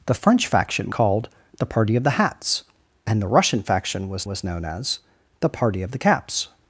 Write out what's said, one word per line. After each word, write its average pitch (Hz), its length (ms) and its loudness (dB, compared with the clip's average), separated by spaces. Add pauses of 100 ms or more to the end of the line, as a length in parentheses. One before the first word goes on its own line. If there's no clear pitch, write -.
The - 80 0
French - 340 4
faction - 440 0
called 107 400 0 (280)
"the - 80 -2
party 113 300 2
of 123 80 0
the 139 80 2
hats," - 520 -2 (420)
and 107 160 2
the 95 60 -2
Russian 123 340 4
faction 95 480 -2
was 95 180 -8
was 98 180 -6
known 87 220 -4
as 82 340 -4 (400)
"the 160 100 0
party 98 320 -2
of 110 100 -6
the 131 80 -8
caps." - 500 0 (200)